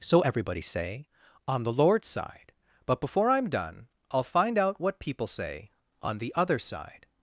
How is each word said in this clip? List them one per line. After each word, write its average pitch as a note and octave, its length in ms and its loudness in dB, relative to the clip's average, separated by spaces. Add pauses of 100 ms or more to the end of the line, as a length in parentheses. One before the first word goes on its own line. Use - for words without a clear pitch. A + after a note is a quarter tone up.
"So E3+ 200 6
everybody F#2+ 420 0
say F2+ 460 -6 (400)
on C3 160 -2
the A#2 100 0
lord's E3+ 340 4
side. - 460 -10 (320)
But B2+ 160 0
before G3 280 2
I'm C4 200 2
done F#2 380 -6 (240)
I'll C3 120 2
find G#3+ 340 2
out G3 240 0
what F#3+ 180 -2
people B2+ 280 -4
say E2+ 440 -8 (300)
on G#2+ 160 -4
the A#2 180 -6
other F3 220 2
side. - 480 -8 (180)